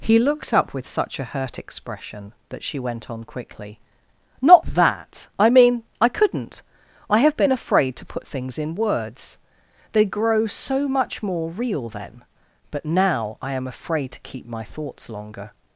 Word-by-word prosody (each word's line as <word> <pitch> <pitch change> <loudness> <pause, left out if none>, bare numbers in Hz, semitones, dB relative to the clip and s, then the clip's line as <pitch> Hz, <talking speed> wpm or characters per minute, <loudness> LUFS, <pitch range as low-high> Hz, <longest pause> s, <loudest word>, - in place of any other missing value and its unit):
He 225 +1 +5
looked 285 +5 0
up 225 - +3
with 135 -2 -6
such - - -2
a - - -3
hurt 130 0 -6
expression 105 0 -5 0.2
that - - -11
she 145 - -3
went 120 -3 -6
on 115 -1 -9
quickly, 110 -3 -12 0.6
"Not 345 +6 +8
that; - - +2
I 220 +3 +6
mean 245 -2 +7 0.2
I 235 - +6
couldn't. 425 - -1 0.4
I 210 +1 +4
have 300 +4 +4
been 285 - +3
afraid 135 - +1
to - - -4
put - - -9
things 130 -3 -5
in 155 +1 -4
words. 220 +1 -2 0.5
They 215 -1 +4
grow 220 +2 +1
so 270 +6 0
much 265 -1 -1
more 170 -5 -3
real 200 - -3
then. 105 -2 -12 0.5
But 145 - -6
now 155 - 0
I 135 +1 -4
am 130 0 -4
afraid 135 +1 -4
to - - -7
keep 130 -2 -12
my 115 -1 -7
thoughts 150 +7 -7
longer." 105 -1 -11
155 Hz, 170 wpm, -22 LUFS, -, 0.6 s, Not